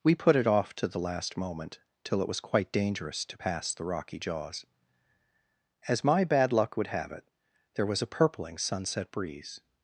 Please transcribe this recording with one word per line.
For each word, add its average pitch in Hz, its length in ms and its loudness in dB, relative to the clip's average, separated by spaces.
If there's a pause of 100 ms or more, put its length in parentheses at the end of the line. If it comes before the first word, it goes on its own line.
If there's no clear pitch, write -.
We 160 120 6
put 156 240 6
it 120 100 4
off 104 280 4
to - 120 -2
the 87 120 -4
last 87 360 -4
moment, 85 440 -6 (260)
till 98 160 0
it 90 80 -2
was 98 120 -4
quite - 320 0
dangerous 101 540 -2
to - 120 -16
pass - 380 -4
the 82 120 -8
rocky 87 340 -6
jaws. 80 460 -6 (1200)
As 123 180 0
my 170 200 4
bad 131 260 4
luck 110 260 2
would 107 120 -2
have 78 240 -4
it, 82 120 -14 (500)
there 101 120 0
was 104 160 -2
a 113 40 -2
purpling 85 500 0
sunset 95 540 -6
breeze. 78 500 -8 (220)